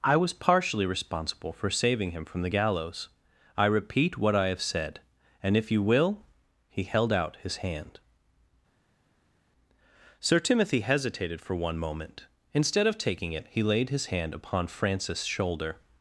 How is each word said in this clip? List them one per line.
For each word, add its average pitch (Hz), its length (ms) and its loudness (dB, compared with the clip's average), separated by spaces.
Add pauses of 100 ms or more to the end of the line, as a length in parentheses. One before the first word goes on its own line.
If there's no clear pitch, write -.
"I 143 140 4
was 175 160 2
partially 180 520 2
responsible 82 680 -4
for - 160 -2
saving 110 420 0
him 80 140 -8
from 90 160 -4
the 90 80 0
gallows. 95 600 0 (480)
I 101 100 4
repeat 107 500 2
what 104 180 2
I 95 120 4
have 92 160 -2
said. 78 380 -4 (420)
And 98 140 2
if 110 140 0
you 107 120 4
will" 151 420 2 (440)
He 95 160 -6
held 110 280 0
out 82 300 -2
his - 140 -6
hand. 82 420 -8 (2250)
Sir 165 180 4
Timothy 190 420 2
hesitated 104 600 -2
for - 140 -4
one 85 220 -2
moment. 80 500 -8 (260)
Instead 175 340 2
of 220 100 0
taking 87 360 -4
it, 78 180 -8
he 113 120 0
laid 107 260 2
his 139 180 -4
hand 82 260 -2
upon 85 360 -4
Francis' - 560 -2
shoulder. 80 560 -4 (200)